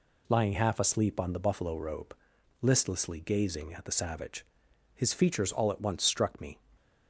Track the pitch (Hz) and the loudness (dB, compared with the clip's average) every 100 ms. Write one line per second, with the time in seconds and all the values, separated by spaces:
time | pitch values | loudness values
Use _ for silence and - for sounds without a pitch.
0 | _ _ _ 117 107 98 113 - 101 - | _ _ _ 2 2 2 0 2 0 2
1 | 104 - 90 87 101 98 87 80 78 76 | 2 2 -4 0 -2 0 -4 -4 -6 -8
2 | - - _ _ _ _ 120 127 - 92 | -10 -20 _ _ _ _ 4 4 2 -2
3 | - 82 82 104 101 82 78 85 - - | -4 -6 -2 0 0 -2 -8 -10 -4 -4
4 | 85 80 - - - _ _ _ _ - | -2 -6 -8 -12 -16 _ _ _ _ -2
5 | 120 - 180 - 95 - 107 - 104 90 | -2 4 2 2 -2 0 0 0 -4 0
6 | - - 104 - 71 - _ _ _ _ | -2 2 -2 -2 -14 -14 _ _ _ _